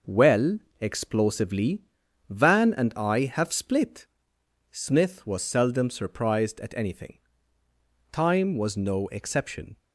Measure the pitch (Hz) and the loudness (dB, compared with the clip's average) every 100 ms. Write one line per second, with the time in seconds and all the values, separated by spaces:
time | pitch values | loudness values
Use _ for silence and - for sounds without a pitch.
0 | - 98 143 107 147 214 _ _ 107 - | -2 4 6 6 2 -4 _ _ -6 -6
1 | - 107 107 - 98 98 113 208 _ _ | -4 2 2 2 -2 0 0 -2 _ _
2 | _ _ _ 98 147 202 226 - 120 107 | _ _ _ 2 4 6 4 2 -2 0
3 | 104 110 135 - 170 - - 269 285 - | 0 0 0 -2 -2 -4 -2 0 0 -6
4 | - _ _ _ _ _ _ - - 139 | -20 _ _ _ _ _ _ -14 0 2
5 | 185 - - 95 - 123 123 127 127 - | 2 -4 -6 -6 -2 2 2 2 -2 -4
6 | 95 - 113 110 110 - 110 - 104 - | -10 -2 0 0 0 -4 -10 -4 -4 -6
7 | - - _ _ _ _ _ _ _ _ | -14 -18 _ _ _ _ _ _ _ _
8 | _ - 165 185 190 143 104 101 98 95 | _ -2 2 2 0 0 -2 0 -2 -2
9 | 98 104 - 143 - - - 107 _ | -2 -6 -4 -4 -4 -12 -14 -18 _